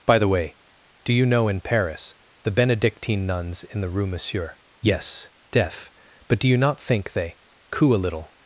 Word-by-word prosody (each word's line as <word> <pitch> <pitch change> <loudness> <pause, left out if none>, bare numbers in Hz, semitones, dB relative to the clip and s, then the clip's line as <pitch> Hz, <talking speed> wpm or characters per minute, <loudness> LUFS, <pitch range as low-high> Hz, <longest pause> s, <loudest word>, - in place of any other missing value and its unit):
By 115 -1 +7
the 105 - +3
way, 90 -5 0 0.5
do 120 - +1
you 125 +2 +5
know 120 -3 +4
in 95 -3 -2
Paris, - - -1 0.3
the 110 - -1
Benedictine 110 -3 +1
nuns 90 -1 -3
in 105 - -7
the 95 - -4
Rue 100 +2 -2
Monsieur?"" 90 -3 -3 0.2
Yes; - - +1 0.2
deaf - - 0 0.4
but - - +2
do - - +2
you 130 - +6
not 135 +3 +2
think 115 -6 -1
they 85 0 -4 0.4
coo 145 -5 +4
a - - +4
little 80 -5 -5
105 Hz, 185 wpm, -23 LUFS, 90-120 Hz, 0.5 s, By